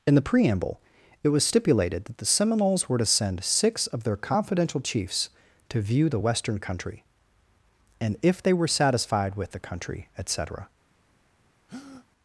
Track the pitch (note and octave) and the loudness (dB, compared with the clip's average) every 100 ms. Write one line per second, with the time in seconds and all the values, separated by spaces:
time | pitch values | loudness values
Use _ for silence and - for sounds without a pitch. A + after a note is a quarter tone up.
0 | - C#3+ C3+ B3 F#3 F#2+ - - _ _ | 6 4 4 2 4 2 -2 -8 _ _
1 | _ _ D3 C#3+ - A#3 G#3 A2+ F2 F2 | _ _ 0 2 2 2 4 4 2 -2
2 | - A#2 - - G#3+ A3 G3 F#3 - B2 | -8 -8 0 2 2 2 2 0 0 0
3 | A2 - G2+ F2+ - - G#3+ A3 - B2 | 2 2 0 -4 -2 2 2 0 -6 -4
4 | A2+ G2+ - F#3+ G#3 F3 E3 D3+ - A#2 | -2 -4 0 -2 0 0 0 -2 -2 -4
5 | F#2 - - _ _ _ _ A#2 G#2 B2+ | -2 -4 -6 _ _ _ _ -4 0 2
6 | D#3 A2 G#2+ A#2 - G#2 - F2+ - - | 2 2 0 0 -2 -4 -4 -6 -8 -12
7 | _ _ _ _ _ _ _ _ _ _ | _ _ _ _ _ _ _ _ _ _
8 | A2+ G3+ F#3 F#3 F#3+ F3+ E3 - C#3 B2 | -4 2 0 2 0 2 0 2 2 2
9 | - G#2 G2 G2 F2+ F#2+ - F2 - - | 0 0 0 -4 -8 -8 -10 -10 -8 -10
10 | - - - - E2+ - F#2+ _ _ _ | -12 -12 -8 -6 -6 -8 -14 _ _ _
11 | _ _ _ _ _ _ _ B3+ C#4 C4 | _ _ _ _ _ _ _ -18 -18 -20
12 | _ _ | _ _